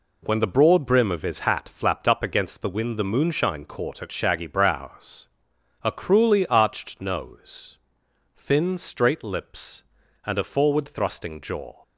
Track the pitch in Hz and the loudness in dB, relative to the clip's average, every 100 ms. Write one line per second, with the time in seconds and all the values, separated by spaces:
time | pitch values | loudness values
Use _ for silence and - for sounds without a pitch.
0 | _ _ - 110 107 120 156 180 135 127 | _ _ -2 0 2 4 6 6 4 2
1 | 110 85 87 80 - 90 - - 104 92 | 4 0 -2 -2 -2 -2 -6 -2 -2 0
2 | - 117 101 104 92 - 101 95 117 107 | 0 0 0 -2 -4 -6 -6 -4 -4 -4
3 | 98 117 170 156 110 78 73 - 82 - | -2 0 0 0 -2 -2 -12 -8 -8 -6
4 | 87 - 101 85 82 98 98 73 67 - | -12 -2 0 0 -2 2 2 2 -8 -18
5 | - - - _ _ _ _ _ 113 - | -18 -18 -20 _ _ _ _ _ -4 -4
6 | - 202 226 208 185 117 107 - - - | 2 4 4 2 4 4 4 0 -12 -8
7 | 95 87 65 - - - - _ _ _ | -4 -4 -6 -18 -16 -14 -14 _ _ _
8 | _ _ _ _ - 143 175 185 - - | _ _ _ _ 0 2 2 -4 -6 2
9 | 123 156 110 92 - - - - _ _ | 2 2 -4 -6 -6 -10 -8 -12 _ _
10 | _ _ - 98 95 - 147 147 143 - | _ _ -4 -4 -2 2 2 2 -4 -4
11 | 98 - 87 78 - 85 64 - _ | -4 -2 -8 -10 -8 -8 -8 -18 _